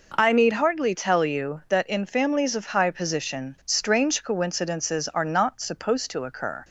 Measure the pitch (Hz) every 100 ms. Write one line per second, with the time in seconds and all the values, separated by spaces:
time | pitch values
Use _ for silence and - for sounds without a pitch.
0 | _ - 220 233 233 214 311 330 247 185
1 | 196 180 156 143 139 151 - 185 - 202
2 | 202 247 277 294 277 233 - 208 180 175
3 | 170 160 - 139 131 139 - - 214 220
4 | 285 302 - 196 175 - 170 165 - 160
5 | 147 170 156 170 226 - - 170 - 254
6 | - 160 127 - 113 69 -